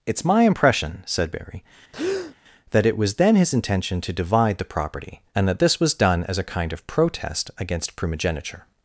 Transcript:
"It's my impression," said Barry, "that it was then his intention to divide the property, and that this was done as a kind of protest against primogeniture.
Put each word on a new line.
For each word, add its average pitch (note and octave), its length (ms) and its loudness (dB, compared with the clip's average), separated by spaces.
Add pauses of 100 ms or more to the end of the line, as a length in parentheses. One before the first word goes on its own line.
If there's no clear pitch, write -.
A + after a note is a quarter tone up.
"It's - 180 -4
my G#3 180 4
impression," D3 640 2
said E2+ 240 -2
Barry, - 340 -12 (1040)
"that G#2+ 160 4
it A2+ 140 2
was G2+ 160 0
then G#3 200 4
his F3+ 200 4
intention F#2+ 480 0
to - 100 -6
divide G2+ 460 2
the - 60 -4
property, - 580 -8 (120)
and G2 140 2
that F#2 100 0
this - 220 2
was D#3+ 140 2
done F2+ 300 4
as F#2 120 -4
a F#2 160 -6
kind E2 220 -4
of - 120 -14
protest - 720 -2
against F2 400 -6
primogeniture. D#2+ 720 -4 (180)